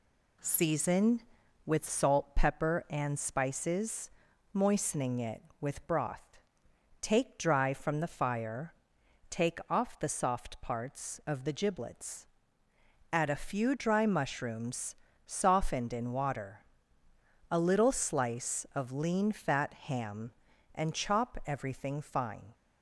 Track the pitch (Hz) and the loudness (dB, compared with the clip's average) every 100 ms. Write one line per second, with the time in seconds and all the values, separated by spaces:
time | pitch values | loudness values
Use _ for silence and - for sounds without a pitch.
0 | _ _ _ _ - - 165 151 - 180 | _ _ _ _ -4 0 2 2 4 4
1 | 214 240 - - _ _ - 156 - - | 4 2 -4 -20 _ _ 0 0 0 2
2 | 147 143 - - 156 - 160 170 - 147 | 4 4 4 6 6 4 0 0 -2 -4
3 | 147 143 - - 135 139 165 175 220 - | -2 -2 -2 -2 -2 -2 -2 -2 -2 -8
4 | - - _ _ _ 196 196 208 - 151 | -12 -18 _ _ _ 2 2 2 0 -2
5 | 131 123 117 110 - - 143 - - 160 | -2 -2 -4 -8 -14 -6 -6 -6 -2 0
6 | 113 - - - _ _ _ _ _ - | 0 -6 -16 -20 _ _ _ _ _ -12
7 | - 214 226 - 165 143 135 139 - 151 | 2 2 2 -2 2 4 2 0 -2 -2
8 | 170 - 131 120 113 117 165 _ _ _ | -4 -2 -2 0 -4 -8 -10 _ _ _
9 | _ _ - - 170 - - 175 247 - | _ _ -12 0 0 0 -2 0 0 -4
10 | 151 - 135 123 - - - 120 127 - | -4 0 -2 -2 -6 -12 -4 -4 -4 -10
11 | - - - 139 135 147 202 175 120 - | -12 -10 -6 -4 -4 -2 -2 -2 -10 -10
12 | - - - _ _ _ _ _ _ _ | -12 -12 -16 _ _ _ _ _ _ _
13 | - 170 147 143 - 196 233 277 226 214 | -2 0 2 -2 -2 0 0 0 2 2
14 | 220 175 135 - 120 113 117 - - - | 4 2 0 -4 -6 -4 -6 -6 -10 -12
15 | - _ - - 190 190 - 135 120 120 | -20 _ -12 2 4 6 4 0 -2 -4
16 | 120 127 139 123 98 104 _ _ _ _ | -2 -2 -2 -2 -8 -14 _ _ _ _
17 | - _ _ _ - 170 170 196 240 269 | -20 _ _ _ -4 0 4 6 4 4
18 | - 147 123 120 - - - 143 123 135 | -2 0 0 -2 -6 -6 -6 -6 -4 -2
19 | 165 180 208 202 - 139 147 - - 127 | 0 2 0 0 0 0 0 -6 -4 -4
20 | 110 104 113 _ _ _ _ - 160 156 | -4 -8 -12 _ _ _ _ -6 -4 -4
21 | - 208 247 - - 143 135 127 139 143 | 0 0 0 -6 -6 -6 -6 -6 -6 -6
22 | - 143 120 95 98 - _ _ | -4 -4 -4 -8 -16 -20 _ _